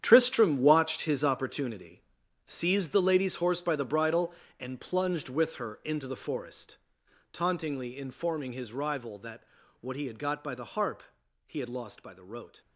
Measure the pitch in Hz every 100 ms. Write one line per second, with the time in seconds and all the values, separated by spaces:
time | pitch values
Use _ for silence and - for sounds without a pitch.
0 | - 247 247 - 196 139 135 160 160 -
1 | 156 143 143 131 131 - 131 104 87 87
2 | _ _ _ _ - - 175 196 165 202
3 | 185 185 190 - 175 175 180 147 123 151
4 | 156 165 170 - - _ 127 127 - 185
5 | 185 175 - 135 156 - 117 107 156 156
6 | 131 127 - 123 85 - - - _ _
7 | _ _ _ - 175 180 156 139 123 131
8 | 135 - 170 160 131 123 117 123 147 147
9 | 117 104 113 113 _ _ _ _ 123 131
10 | 135 110 143 147 147 123 120 - 185 117
11 | - _ _ _ _ 156 120 123 110 -
12 | 110 90 92 117 95 - _